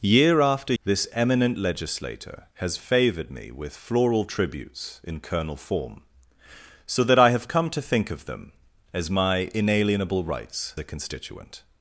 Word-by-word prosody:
Year 145 +10 +6
after 135 -2 +2
this 100 0 +1
eminent 120 +1 +2
legislator 90 -5 -6
has 90 -1 -4
favored 120 -6 +1
me - - -14
with 75 +2 -11
floral 120 -3 +1
tributes - - -6
in 80 -2 -9
kernel 80 -3 -5
form, - - -6 0.8
so 125 - +1
that 130 +1 +6
I 120 -1 +10
have 120 0 -1
come 165 -1 0
to 150 - -3
think 120 -7 -1
of - - -9
them - - -12 0.4
as 85 -2 -4
my 95 -1 +1
inalienable 105 -3 +1
rights 85 - -6
a - - -7
constituent. - - -11
105 Hz, 145 wpm, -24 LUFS, 90-125 Hz, 0.8 s, I